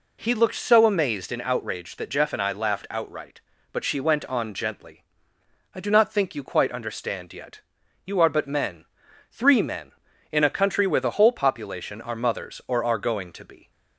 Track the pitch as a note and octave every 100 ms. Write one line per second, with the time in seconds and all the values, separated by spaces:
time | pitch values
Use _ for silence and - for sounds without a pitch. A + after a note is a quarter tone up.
0 | _ _ A3+ A#3 A3 - - A#3 A3 F#3+
1 | C3+ G#2 - - G2+ B2+ G#2+ F2+ E2+ -
2 | A2+ C#3+ D3 A#2+ G2+ G2 A2 G2+ - A2+
3 | G#2 E2 D2 - _ _ _ B2 - C#3+
4 | C#3+ D3+ - C3 A2 G2+ A2 G#2+ E2 D#2
5 | _ _ _ _ _ _ _ F#3 F#3+ G#3+
6 | G#3 G#3 F#3 D3 C#3 D#3+ C3 B2 A2 -
7 | A2 F#2+ F2+ F2 D#2+ - _ _ _ _
8 | - G3 E3 D3+ C#3 D3 A#2 E2+ _ _
9 | _ - _ - B3+ B3+ C#3 F2+ C#2+ _
10 | _ _ _ D#3 D3+ - G3 - G3 D3
11 | B2+ - G#3+ A#3 C#3 A#2+ G#2 F#2 - G#2+
12 | A#2+ A2+ B2 G#2 - - - B2 A2+ A2+
13 | A#2+ G#2+ F2+ - - - _ _ _